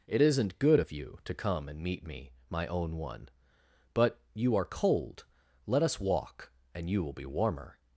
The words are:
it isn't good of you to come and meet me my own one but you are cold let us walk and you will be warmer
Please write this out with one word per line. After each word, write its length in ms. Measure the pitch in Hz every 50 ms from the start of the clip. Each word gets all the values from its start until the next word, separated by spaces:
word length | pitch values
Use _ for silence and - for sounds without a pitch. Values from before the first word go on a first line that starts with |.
| _
it 140 | - 107 117
isn't 380 | 143 156 139 135 110 95 - _
good 220 | - 151 156 135
of 140 | 82 -
you 260 | 78 73 - - - - -
to 100 | - 80
come 340 | - - 107 92 78 71 71
and 140 | 73 78
meet 240 | 80 90 90 - -
me 260 | 80 71 65 69 - - - _ _
my 160 | 85 82 85
own 300 | - 87 90 85 82 80
one 320 | 80 78 65 57 53 57 - _ _ _ _ _ _ _ _ _ _ _ _ _
but 260 | 117 117 120 - _ _ _ _
you 220 | 110 117 127 113
are 80 | 98 92
cold 600 | - - - - 196 143 87 65 57 - - - _ _ _ _ _ _ _ _
let 160 | - 110 143
us 180 | 165 156 - -
walk 520 | 101 95 90 71 65 - - - - - _ _ _ _ _
and 140 | 87 85 87
you 140 | 98 101
will 100 | 82 71
be 140 | 69 73 67
warmer 520 | 67 67 80 107 110 82 69 67 - - _ _ _ _